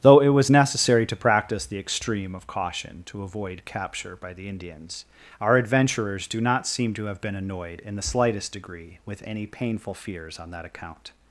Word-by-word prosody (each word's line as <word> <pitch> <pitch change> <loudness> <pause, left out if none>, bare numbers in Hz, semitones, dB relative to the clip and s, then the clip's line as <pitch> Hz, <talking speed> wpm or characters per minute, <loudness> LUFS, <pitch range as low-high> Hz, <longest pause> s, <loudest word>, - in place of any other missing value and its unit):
Though 140 +2 +12
it 140 -1 +5
was 135 -1 +5
necessary 135 -4 +6
to 115 - -4
practice 105 +2 +2
the 100 - -8
extreme 100 -1 -4
of 95 - -15
caution, 85 - -7
to 100 - -11
avoid 95 -2 -10
capture 90 +1 -8
by 90 - -12
the 95 +2 -14
Indians, 90 -3 -12 0.4
our 125 +2 +6
adventurers 120 -6 +1
do 115 +3 -5
not 125 +2 +1
seem 115 -4 -1
to 105 0 -7
have 100 -3 -8
been 105 -2 -6
annoyed 90 -3 -9
in 100 -1 -9
the - - -9
slightest 105 +1 0
degree 85 -3 -15
with 100 -1 -11
any 110 -1 -8
painful 110 -3 -6
fears 85 -6 -12
on 85 +1 -15
that 85 0 -12
account. 90 - -15
100 Hz, 190 wpm, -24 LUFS, 90-115 Hz, 0.4 s, Though